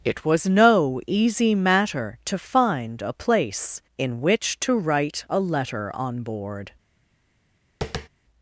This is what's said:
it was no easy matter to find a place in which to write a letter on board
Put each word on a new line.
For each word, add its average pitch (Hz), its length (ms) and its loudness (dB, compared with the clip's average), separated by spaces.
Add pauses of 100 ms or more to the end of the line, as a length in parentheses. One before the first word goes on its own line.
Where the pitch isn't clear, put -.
it - 220 -4
was 160 240 2
no 190 560 4
easy 220 480 2
matter 185 720 0
to 196 140 -4
find 127 640 0
a 104 100 -4
place - 680 -2 (160)
in 123 240 -2
which 185 400 0
to 254 160 2
write 151 500 0
a 196 120 0
letter 135 540 -2
on 123 280 -6
board 101 500 -8 (1700)